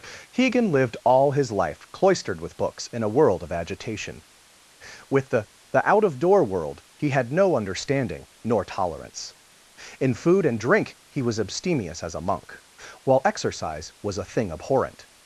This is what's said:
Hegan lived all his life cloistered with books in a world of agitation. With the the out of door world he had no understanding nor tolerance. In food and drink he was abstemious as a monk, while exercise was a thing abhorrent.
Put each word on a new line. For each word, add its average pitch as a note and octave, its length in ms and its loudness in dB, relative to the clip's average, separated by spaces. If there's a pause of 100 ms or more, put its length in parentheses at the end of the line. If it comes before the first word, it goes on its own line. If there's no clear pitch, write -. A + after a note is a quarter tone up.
(300)
Hegan B3 400 2
lived C3 320 2
all C3 300 4
his C3+ 180 0
life F2 260 0 (140)
cloistered E3 500 0
with E2+ 160 -10
books - 300 -4
in A#2 160 -6
a G#2 100 -2
world A2 300 4
of D#2+ 80 -10
agitation. F2 720 -8 (880)
With C3+ 180 2
the A2 180 0 (220)
the - 180 2
out G3+ 160 6
of E3 140 0
door F3+ 260 6
world F2 380 -2 (160)
he D3 140 -2
had B2+ 200 0
no F3+ 240 4
understanding G2 720 -4 (180)
nor A2 220 2
tolerance. D2+ 680 -6 (640)
In C3 160 0
food F3 320 2
and A2+ 120 0
drink D3 380 0 (100)
he - 140 -6
was A#2 180 0
abstemious G2+ 600 -4
as E2+ 140 -8
a E2 120 -6
monk, - 360 -6 (400)
while C3+ 200 4
exercise F#2 760 -4
was G2+ 160 -6
a G2 80 -6
thing G#2+ 260 -4
abhorrent. E2 540 -2 (200)